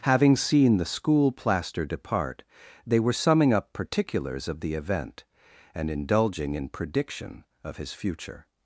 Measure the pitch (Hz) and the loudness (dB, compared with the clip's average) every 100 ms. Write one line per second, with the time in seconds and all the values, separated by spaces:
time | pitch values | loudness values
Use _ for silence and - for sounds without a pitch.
0 | - 131 143 135 - 147 131 101 87 - | 2 4 6 4 4 4 6 4 2 -4
1 | - 151 139 - 117 92 - - 76 78 | 0 2 2 0 -2 0 -2 -6 -6 -6
2 | - 101 69 64 _ - - - - 113 | -4 -4 -4 -8 _ -20 -20 -20 0 2
3 | 113 120 - 160 143 104 - - 98 - | 2 0 2 4 4 2 0 -10 -4 -4
4 | 196 98 67 65 - 78 82 76 76 92 | -2 -4 -4 -6 -6 -6 -4 -6 -2 -4
5 | 65 - _ _ _ - _ 85 80 73 | -4 -12 _ _ _ -20 _ -6 -4 -4
6 | 71 107 110 87 73 73 67 - 82 131 | 0 0 0 -2 -6 -4 -8 -8 -4 -4
7 | 143 - - - _ _ 73 - 71 - | -6 -10 -14 -16 _ _ -14 -10 -12 -6
8 | 98 82 - - _ _ | -6 -6 -12 -16 _ _